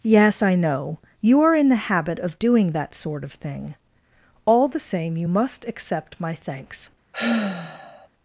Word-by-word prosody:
"Yes, 210 -2 +6
I 195 -3 +4
know, 155 -2 -1 0.2
you 245 +7 +6
are 325 +1 +6
in 295 -4 +5
the 240 -4 +2
habit 170 -4 0
of 180 -3 -7
doing 230 -6 +3
that 155 -2 -5
sort 150 -2 -6
of 140 - -11
thing. 70 -5 -11 0.7
All 240 +5 +6
the 305 +3 -5
same, 165 - -3
you 170 +1 -3
must 210 +9 -1
accept 185 -8 -6
my 165 -1 -5
thanks." 135 -3 -8
180 Hz, 160 wpm, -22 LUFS, 160-230 Hz, 0.7 s, Yes